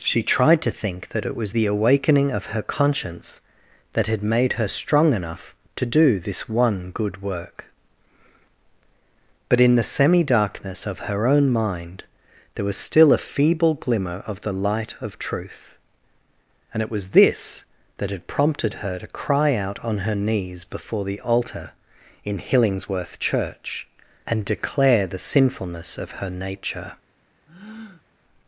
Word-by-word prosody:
She 115 - +1
tried 155 +9 +4
to 115 - +1
think 90 -5 -7
that - - -3
it - - -4
was 105 -4 -4
the 115 -2 +1
awakening 140 +7 +3
of - - -4
her 110 -1 -3
conscience 140 -14 -2 0.5
that - - +1
had 110 -2 -2
made 115 +4 +2
her 110 -4 -1
strong 150 +6 +3
enough 85 -5 -7 0.2
to 125 - -2
do 130 -3 +4
this 95 +2 -5
one 110 -6 0
good 100 -3 -4
work; 95 -4 -7 1.8
but 125 - +4
in 125 0 +7
the 120 - +3
semi 170 +5 +5
darkness 105 - 0
of - - -6
her 105 +4 0
own 140 0 +4
mind 95 -6 -3 0.5
there - - -4
was 100 0 -1
still 160 -2 +6
a - - +5
feeble 160 +2 +2
glimmer 100 -10 -3
of 105 -2 -7
the 105 -2 -4
light 105 +3 -2
of - - -8
truth, - - -8 1.0
and 110 - -2
it 110 - -4
was 100 -4 -4
this - - +4 0.3
that 100 - -4
had 95 -4 -7
prompted 145 -7 0
her 90 -2 -5
to - - -12
cry 145 0 +1
out 100 -1 -4
on 110 -3 -2
her 105 +2 -2
knees 100 -4 -3
before 100 +3 -6
the 100 +1 -5
altar 120 0 -2 0.5
in 100 -2 -4
Hillingsworth 95 -6 -1
church, - - -3 0.4
and 110 -3 -2
declare 120 0 +2
the 95 +1 -7
sinfulness 95 - +1
of - - -8
her 95 - -5
nature. 95 +2 -7
110 Hz, 150 wpm, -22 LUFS, 95-125 Hz, 1.8 s, in